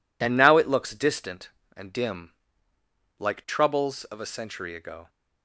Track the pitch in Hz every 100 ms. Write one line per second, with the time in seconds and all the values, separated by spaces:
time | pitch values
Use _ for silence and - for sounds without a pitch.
0 | _ _ 120 123 139 156 151 131 - 107
1 | 123 - - 90 - _ _ - 98 107
2 | 120 92 85 _ _ _ _ _ _ _
3 | _ _ 104 - - - 151 143 139 131
4 | - 107 107 - 110 - 87 85 82 82
5 | 85 _ _ _